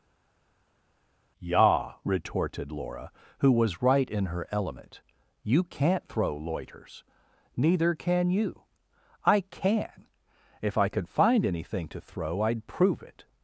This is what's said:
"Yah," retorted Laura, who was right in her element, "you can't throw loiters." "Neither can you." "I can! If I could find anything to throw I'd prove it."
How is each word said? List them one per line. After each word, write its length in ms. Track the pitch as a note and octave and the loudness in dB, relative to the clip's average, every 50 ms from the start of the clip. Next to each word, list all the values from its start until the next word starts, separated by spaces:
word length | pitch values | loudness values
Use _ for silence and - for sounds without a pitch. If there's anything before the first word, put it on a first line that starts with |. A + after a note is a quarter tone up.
| _ _ _ _ _ _ _ _ _ _ _ _ _ _ _ _ _ _ _ _ _ _ _ _ _ _ _ _ | _ _ _ _ _ _ _ _ _ _ _ _ _ _ _ _ _ _ _ _ _ _ _ _ _ _ _ _
"Yah," 540 | F2 E2 E2+ F#2 A2 G#2 E2+ C#2+ B1 A#1+ - _ _ | -4 2 4 6 6 6 6 2 -2 -6 -14 _ _
retorted 680 | F#2+ G2 F2 - - - F#2+ D#2+ D2+ - - D2 C#2+ | 0 0 0 -2 -4 -4 -2 -2 -2 -4 -8 -8 -8
Laura, 400 | D2+ D2 C2+ A#1+ B1 B1 C2 - _ - - - _ _ | -8 -8 -8 -8 -8 -10 -12 -14 _ -20 -20 -20 _ _
who 120 | - C#3 | 2 4
was 320 | B2 A#2 A#2 G#2+ F2 - | 4 4 2 0 0 0
right 260 | B2 B2+ C3+ C#3+ C3 - | 0 2 2 2 0 -2
in 180 | G#2+ G#2 G2 | -2 -2 -2
her 200 | F2 F2 F2 - - | -2 -2 -6 -6 -4
element, 480 | G2+ G#2 G2 E2 C2+ B1+ - - - - _ _ _ _ _ _ _ _ | -4 -4 -4 -4 -6 -10 -16 -20 -20 -20 _ _ _ _ _ _ _ _
"you 220 | _ G#2+ A#2 D#3+ F#2 | _ 0 0 0 0
can't 420 | _ - - C3+ E3 F#3+ F3+ _ | _ -4 0 0 0 0 0 _
throw 300 | - - A2+ G2+ E2 D2+ | -4 -2 -2 0 0 -2
loiters." 680 | D2 D#2 E2 D#2+ D2 C2+ - - - - - - - _ _ _ _ _ _ _ _ _ _ _ | -4 -4 -4 -6 -6 -6 -10 -16 -20 -20 -20 -20 -20 _ _ _ _ _ _ _ _ _ _ _
"Neither 360 | A#2+ C3 D#3+ F3+ D#3 E3 E3+ | 0 0 2 2 2 0 0
can 380 | E3+ - - F3 F3+ F3+ F3+ F3+ | 0 -2 -2 0 0 2 2 0
you." 320 | F3+ G3+ A3+ - - - _ _ _ _ _ _ _ _ _ _ _ _ - | 0 0 -2 -4 -6 -10 _ _ _ _ _ _ _ _ _ _ _ _ 2
"I 160 | - G#3 G#3 | 2 2 2
can! 680 | F#3+ _ - - - F#3+ A3 A3 - - - - - _ _ _ _ _ _ _ _ _ _ _ | 0 _ -14 -2 0 0 0 0 -2 -6 -12 -20 -20 _ _ _ _ _ _ _ _ _ _ _
If 140 | - G#2 - | -6 -2 2
I 120 | A2 G2+ G2+ | 2 0 2
could 200 | - G#2 F2 - | 0 -4 -4 -2
find 360 | _ - E3 A3 B3+ A3+ B2+ | _ 2 2 4 4 2 2
anything 440 | G2+ F2 E2 D2+ - - F#2+ E2 E2 | 0 0 -2 -4 -4 -4 -6 -6 -6
to 120 | - G#2+ | -8 -12
throw 400 | - - - F#2 E2 D#2+ E2+ F#2+ | -12 -10 -8 -6 -4 -4 -2 0
I'd 280 | G#2+ A2 A#2+ A2+ - - | 0 0 -2 -4 -6 -12
prove 340 | - - F3+ G3+ D3+ - | 0 0 2 2 2 -2
it." 220 | - - _ - - _ _ _ | -8 -20 _ -20 -20 _ _ _